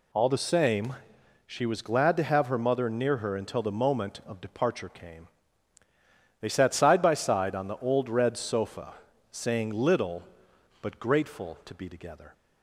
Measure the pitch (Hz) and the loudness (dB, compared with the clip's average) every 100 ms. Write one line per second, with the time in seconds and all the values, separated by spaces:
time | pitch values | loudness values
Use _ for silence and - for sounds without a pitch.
0 | _ 104 127 135 - 170 139 104 117 131 | _ 0 2 2 2 2 4 2 -2 -10
1 | - - _ _ _ - 120 110 - 120 | -18 -20 _ _ _ -4 -2 -2 0 2
2 | 151 170 143 147 131 123 117 123 120 113 | 4 2 2 2 2 0 2 2 0 0
3 | 135 135 104 98 98 123 107 101 135 131 | 0 0 -2 -4 -4 -4 -2 0 0 0
4 | 101 - - 95 - - 123 - - - | -4 -8 -16 -16 -16 -2 -2 -2 -14 -16
5 | 85 82 82 _ _ _ _ _ _ _ | -18 -18 -20 _ _ _ _ _ _ _
6 | _ _ _ _ 107 - 131 - 143 180 | _ _ _ _ -4 2 2 6 6 6
7 | 175 151 - 101 95 95 98 104 127 135 | 4 2 0 0 0 -4 -6 -6 0 0
8 | 120 117 120 117 - 117 104 - 71 - | 2 2 2 0 -2 -2 -2 -6 -14 -18
9 | - _ _ - 120 117 110 107 139 180 | -20 _ _ -8 -2 -2 -2 0 2 2
10 | 95 87 - - _ _ _ _ 107 - | 0 -4 -12 -20 _ _ _ _ -10 -6
11 | 113 147 147 - 90 80 - 92 92 85 | 0 0 0 -8 -12 -12 -16 -14 -14 -12
12 | 87 78 - _ _ _ | -16 -16 -20 _ _ _